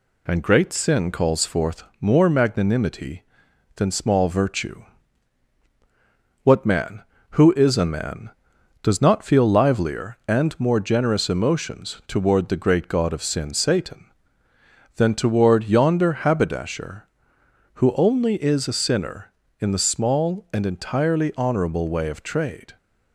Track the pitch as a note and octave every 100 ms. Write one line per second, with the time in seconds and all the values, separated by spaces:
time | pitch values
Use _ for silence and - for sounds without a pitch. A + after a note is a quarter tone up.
0 | _ _ - F2 D2+ A2 F#3 - - C#3+
1 | F2 - E2 D#2+ - F2 D#2+ - - _
2 | G2+ C#3 F3+ C#3+ A#2 G#2+ G2 B2 F#2+ -
3 | C2+ F2 _ _ _ _ _ - G2 -
4 | - G2 F2+ F#2 G2 - - - - _
5 | _ _ _ _ _ _ _ _ _ _
6 | _ _ _ _ C3 C3+ G#2+ F2 - G#2+
7 | _ _ _ - D#3 C#3+ C#3 B2+ E2+ D2+
8 | C2 - A2 _ _ _ _ _ - G2+
9 | C#3+ C#3+ - C#3 A#2 G2+ C#3 A#2 D#2+ B1
10 | F2+ - - B2 D#3 - B2 A#2 G2+ A2+
11 | B2 G#2 - F2+ A#2 E3 - - - -
12 | - G#2 F#2+ G2 F2+ F2+ G2 F2+ - F2+
13 | E2 D#2+ - F2+ D2 - - F3+ - -
14 | - _ _ _ _ _ _ _ _ -
15 | A2+ A2 A#2+ A2+ A#2 A2+ A2 A2 C#3+ F3
16 | F3 D3+ D3 D#3 F#2 B1+ B1+ - F2 G2
17 | _ _ _ _ _ _ _ - B2 -
18 | F#3 B3+ A#3 G3+ C#3+ D3 - - - A#2
19 | D2+ - - _ _ _ G#2 G2 - -
20 | A#2 C#3 E3 F#3 - G#2+ G2+ F2+ - C3
21 | D#3 D#3+ D#3 - B2+ A#2 F2 E2 E2 E2
22 | D#2+ D2+ - D#3 D3 E2 - - _ _
23 | _